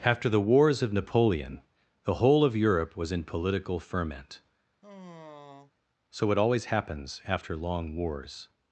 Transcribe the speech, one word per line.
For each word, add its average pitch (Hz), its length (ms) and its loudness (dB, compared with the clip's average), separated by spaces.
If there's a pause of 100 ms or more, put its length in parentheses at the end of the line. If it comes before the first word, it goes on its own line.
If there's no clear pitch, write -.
After 120 260 2
the 104 120 4
wars 135 400 4
of 113 100 -2
Napoleon, 95 680 0 (440)
the 95 100 0
whole 147 280 4
of 127 120 2
Europe 101 420 2
was 85 160 -4
in 87 120 -2
political 90 560 -4
ferment. 78 600 -6 (1700)
So 104 220 -2
it 98 80 2
always 117 260 2
happens 78 640 -4
after 90 280 -4
long 82 400 -6
wars. 76 520 -8 (240)